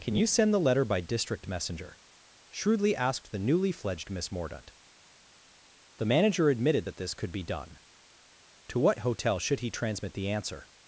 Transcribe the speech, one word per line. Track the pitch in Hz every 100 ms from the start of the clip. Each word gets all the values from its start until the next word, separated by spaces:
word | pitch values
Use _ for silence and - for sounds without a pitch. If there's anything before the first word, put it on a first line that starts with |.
"Can | -
you | 110
send | 226 - 214
the | 208
letter | 147 127
by | 120 95
district | 87 117 - 107 98
messenger?" | 90 - 85 78 - - - - - -
shrewdly | - 202 220 202
asked | 160 127 131 -
the | 104
newly | 104 170 190
fledged | 175 98 87 -
Miss | 92 -
Mordaunt. | 92 82 - - - - - - - - - - - - - - -
The |
manager | 107 135 214 180 151
admitted | 123 135 139
that | 87 -
this | 92
could | - 95
be | 95
done. | 85 82 60 64 - - - - - - - - -
To | 123
what | 143 -
hotel | 113 113 120 92
should | - 135
he | 120
transmit | - 113 104 95
the | 101 98
answer? | 107 - 76 - -